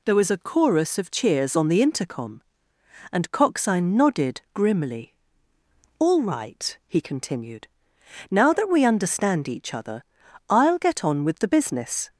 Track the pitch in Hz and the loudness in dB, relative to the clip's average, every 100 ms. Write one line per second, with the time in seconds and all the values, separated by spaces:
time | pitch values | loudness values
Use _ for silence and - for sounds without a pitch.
0 | - 202 196 196 - 330 311 160 160 - | 2 2 2 -2 -2 2 4 2 0 -4
1 | 180 - 240 143 135 165 156 175 277 - | -6 -2 0 0 0 0 2 2 2 0
2 | 175 - 113 110 _ _ _ _ _ - | -8 -8 -10 -12 _ _ _ _ _ -20
3 | - 180 170 - 285 - - 180 175 214 | -8 -6 -4 2 0 2 -4 -2 0 2
4 | 294 - 131 - _ - 208 196 143 117 | 2 2 -4 -4 _ -2 0 0 -2 -8
5 | 113 _ _ _ _ _ _ _ _ _ | -12 _ _ _ _ _ _ _ _ _
6 | 320 349 214 123 110 - - - _ 165 | 0 2 0 -6 -10 -10 -12 -12 _ -4
7 | - 135 - 127 113 113 - _ _ _ | -4 -10 -6 -8 -8 -16 -20 _ _ _
8 | _ - - 190 285 339 415 339 247 220 | _ -20 -2 4 4 4 2 2 4 2
9 | 180 - 202 170 135 117 - 123 113 113 | 0 -2 0 0 -2 -8 -8 -10 -10 -12
10 | _ _ _ - - 214 294 349 359 - | _ _ _ -20 2 4 4 2 0 0
11 | 160 143 147 160 208 311 - 127 - - | -2 0 -2 -2 0 0 0 -6 -6 -8
12 | - | -10